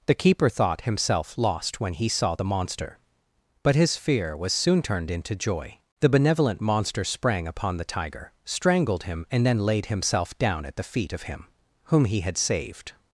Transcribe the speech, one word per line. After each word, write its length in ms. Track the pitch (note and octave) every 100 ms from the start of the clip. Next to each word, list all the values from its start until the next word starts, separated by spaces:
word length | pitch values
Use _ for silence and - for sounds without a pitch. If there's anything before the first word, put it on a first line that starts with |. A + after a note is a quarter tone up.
| -
The 80 |
Keeper 340 | D3 F#3 F#3 C3
thought 320 | - G2 D#2+
himself 560 | - G#2 - F#2 D#2 -
lost 420 | A2 D#2+ - -
when 140 | G2
he 160 | D#2+ A2+
saw 240 | - G2
the 120 | E2
Monster; 520 | G2 G2 F#2 - - - _ _ _ _ _ _
but 140 | C#3+
his 220 | C#3 E3 -
fear 380 | - B2+ E2
was 160 | D2+ F#2
soon 300 | - F3 F3+
turned 300 | - F#2+ E2
into 240 | F2 -
joy 420 | G2+ A2+ E2+ C2 - _ _
the 100 | C#3+
benevolent 500 | C#3 D3 D#3+ C3+ F#2
Monster 440 | G#2+ G#2+ G#2 -
sprang 440 | F#2 - B2+ F#2+ E2
upon 300 | - G2+ F2
the 80 |
tiger, 460 | E2+ - D#2+ - - _
strangled 600 | - - F3+ F3+ B2 F2+
him, 240 | F2 E2 E2
and 160 | B2
then 140 | B2 A#2
laid 260 | G2+ A2
himself 500 | - G#2 - F#2+ F2 -
down 260 | A2+ D#2+
at 100 | C#2+
the 140 | - -
feet 240 | C3 F2
of 100 | F2+
him 220 | - D2 - _ _ _
whom 220 | - D#3+
he 160 | A2+ G#2
had 180 | F2+ E2+
saved. 540 | - B2+ A#2+ - - _ _